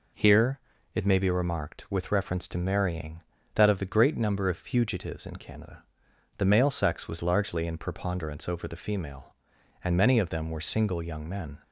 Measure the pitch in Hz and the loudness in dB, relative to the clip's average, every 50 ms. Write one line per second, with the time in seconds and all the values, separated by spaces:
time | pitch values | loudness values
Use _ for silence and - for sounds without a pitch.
0 | _ _ _ - - 104 101 107 117 131 139 _ _ _ _ _ _ _ _ 95 | _ _ _ 2 6 6 6 6 4 2 -2 _ _ _ _ _ _ _ _ -2
1 | 90 98 95 95 98 92 90 90 87 87 85 80 73 73 - - - _ 98 95 | 2 2 2 4 2 2 0 0 0 0 -2 -4 -6 -8 -12 -18 -8 _ -4 -4
2 | - - 104 98 - - 92 90 - - - 90 87 92 98 101 98 90 82 80 | -2 0 0 0 0 0 -4 -4 -4 -4 -4 -2 0 0 0 2 0 0 -2 -4
3 | 82 78 80 82 _ _ _ _ _ _ _ - 107 104 101 92 101 95 - 107 | -8 -10 -12 -14 _ _ _ _ _ _ _ 4 6 6 6 2 -2 0 4 4
4 | 117 147 151 127 113 107 101 95 98 92 85 - - - - 123 117 - - 92 | 4 4 4 0 -2 0 0 0 0 -2 -2 -2 -6 -2 0 0 0 0 -2 -6
5 | - - 80 - - - 82 - - - 71 73 76 - - - _ _ _ _ | -6 -8 -8 -8 -8 -10 -10 -10 -12 -12 -12 -12 -12 -14 -16 -20 _ _ _ _
6 | _ _ _ _ _ _ _ - 95 95 101 110 131 143 - - 104 87 85 - | _ _ _ _ _ _ _ 0 2 4 6 6 4 4 2 2 2 0 0 -2
7 | - - 90 - - 87 87 101 101 - - 82 82 85 82 80 - 90 85 - | -6 -6 -6 -2 0 2 2 2 0 0 -2 -2 -2 -2 -4 -4 -6 -6 -6 -4
8 | - 90 90 92 82 78 73 76 - - 87 82 - 80 80 - - - 104 98 | -4 -4 -4 -2 -4 -6 -6 -6 -4 -4 -4 -4 -4 -8 -8 -8 -4 -4 -4 -2
9 | 82 71 69 69 69 - _ _ _ _ _ _ _ _ _ _ - 90 85 87 | -4 -6 -8 -12 -16 -20 _ _ _ _ _ _ _ _ _ _ -2 2 4 4
10 | 101 123 131 117 95 82 87 80 78 80 80 78 - - - 110 110 101 92 85 | 4 6 4 4 2 0 -2 -4 -2 -4 -4 -2 -2 0 2 2 0 0 0 -4
11 | 82 85 78 76 76 82 95 101 85 73 71 - _ _ | -4 -4 -6 -6 -6 -6 -6 -6 -6 -8 -10 -14 _ _